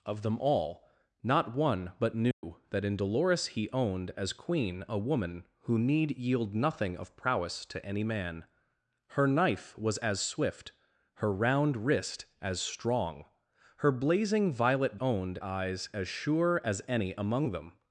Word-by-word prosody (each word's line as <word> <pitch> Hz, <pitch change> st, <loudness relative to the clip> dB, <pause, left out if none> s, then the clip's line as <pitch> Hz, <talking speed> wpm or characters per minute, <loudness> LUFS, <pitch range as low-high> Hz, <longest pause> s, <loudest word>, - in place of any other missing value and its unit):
Of 105 Hz, +1 st, -5 dB
them 110 Hz, +1 st, 0 dB
all, 145 Hz, +2 st, +1 dB, 0.4 s
not 110 Hz, -, +3 dB
one 125 Hz, -, +1 dB
but 115 Hz, -1 st, +1 dB
knew 115 Hz, -8 st, -1 dB
that 100 Hz, -1 st, -1 dB
in 100 Hz, 0 st, 0 dB
Dolores 165 Hz, -, +2 dB
he 110 Hz, -3 st, -4 dB
owned 100 Hz, -9 st, -1 dB
as 95 Hz, -2 st, -3 dB
queen 110 Hz, -, -2 dB
a 110 Hz, -, -2 dB
woman 100 Hz, -, -2 dB, 0.2 s
who 120 Hz, -1 st, +1 dB
need 145 Hz, +5 st, +2 dB
yield 125 Hz, -4 st, 0 dB
nothing 110 Hz, -, 0 dB
of -, -, -12 dB
prowess -, -, -1 dB
to -, -, -9 dB
any 100 Hz, +1 st, -3 dB
man: 90 Hz, -7 st, -3 dB, 0.6 s
her 140 Hz, 0 st, +3 dB
knife 165 Hz, +7 st, +2 dB
was 110 Hz, -1 st, -1 dB
as 105 Hz, -4 st, 0 dB
swift, -, -, -2 dB, 0.5 s
her 105 Hz, -, +1 dB
round 130 Hz, +4 st, +2 dB
wrist -, -, +1 dB, 0.2 s
as 95 Hz, -2 st, -2 dB
strong, 95 Hz, -11 st, -1 dB, 0.5 s
her 145 Hz, -, +5 dB
blazing 185 Hz, -, +3 dB
violet 130 Hz, -2 st, +2 dB
owned 95 Hz, -7 st, -1 dB
eyes 95 Hz, -1 st, -3 dB
as 95 Hz, -4 st, -4 dB
sure 170 Hz, +4 st, +2 dB
as 105 Hz, -3 st, -1 dB
any 105 Hz, -6 st, 0 dB
among 115 Hz, +9 st, 0 dB
them. 85 Hz, +5 st, -9 dB
110 Hz, 155 wpm, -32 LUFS, 95-135 Hz, 0.6 s, her